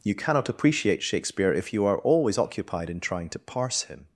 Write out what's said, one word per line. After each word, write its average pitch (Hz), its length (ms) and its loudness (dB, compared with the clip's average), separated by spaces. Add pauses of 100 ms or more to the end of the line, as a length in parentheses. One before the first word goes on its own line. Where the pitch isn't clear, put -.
You 101 120 0
cannot 147 340 0
appreciate - 540 2
Shakespeare - 500 0
if 87 200 -2
you 104 120 2
are 101 140 4
always 139 380 2
occupied 87 520 -2
in 87 100 -6
trying 85 300 -4
to - 100 -10
parse - 440 -4
him. 73 320 -14